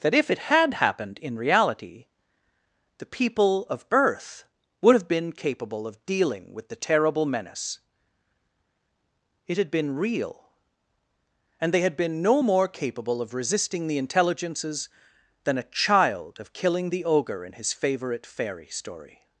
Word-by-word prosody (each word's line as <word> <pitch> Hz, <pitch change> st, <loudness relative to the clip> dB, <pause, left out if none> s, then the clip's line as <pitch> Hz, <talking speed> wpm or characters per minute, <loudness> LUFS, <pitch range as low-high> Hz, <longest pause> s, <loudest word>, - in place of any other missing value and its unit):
That 150 Hz, -, +2 dB
if 300 Hz, 0 st, +5 dB
it -, -, +1 dB
had 315 Hz, -2 st, +4 dB
happened 100 Hz, -3 st, 0 dB
in 135 Hz, -7 st, -7 dB
reality, 115 Hz, +5 st, +2 dB, 0.9 s
the -, -, -13 dB
people 205 Hz, -6 st, +1 dB
of -, -, -6 dB
Earth 270 Hz, +3 st, +2 dB, 0.4 s
would 245 Hz, -, +9 dB
have 210 Hz, -9 st, +2 dB
been 165 Hz, 0 st, -1 dB
capable 110 Hz, -5 st, -6 dB
of 110 Hz, 0 st, -14 dB
dealing 190 Hz, -, -1 dB
with 110 Hz, -, -13 dB
the -, -, -11 dB
terrible 155 Hz, 0 st, +2 dB
menace. 130 Hz, -5 st, -5 dB, 1.7 s
It 175 Hz, -, -3 dB
had 205 Hz, -, 0 dB
been 150 Hz, -4 st, -1 dB
real. 370 Hz, -, -4 dB, 1.1 s
And 165 Hz, +2 st, 0 dB
they 185 Hz, -, +4 dB
had 185 Hz, +1 st, 0 dB
been 165 Hz, -1 st, -2 dB
no 245 Hz, +8 st, +5 dB
more 190 Hz, -7 st, +3 dB
capable 120 Hz, -7 st, -4 dB
of 120 Hz, -, -10 dB
resisting 175 Hz, +6 st, -1 dB
the 155 Hz, -2 st, -2 dB
intelligences 160 Hz, 0 st, -1 dB, 0.5 s
than -, -, +1 dB
a -, -, -6 dB
child -, -, +3 dB
of -, -, -15 dB
killing 180 Hz, 0 st, -1 dB
the 180 Hz, 0 st, -3 dB
ogre 150 Hz, -, +1 dB
in 90 Hz, -, -15 dB
his 115 Hz, -2 st, -2 dB
favorite 130 Hz, -3 st, -3 dB
fairy -, -, -7 dB
story. -, -, -11 dB
165 Hz, 150 wpm, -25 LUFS, 130-190 Hz, 1.7 s, would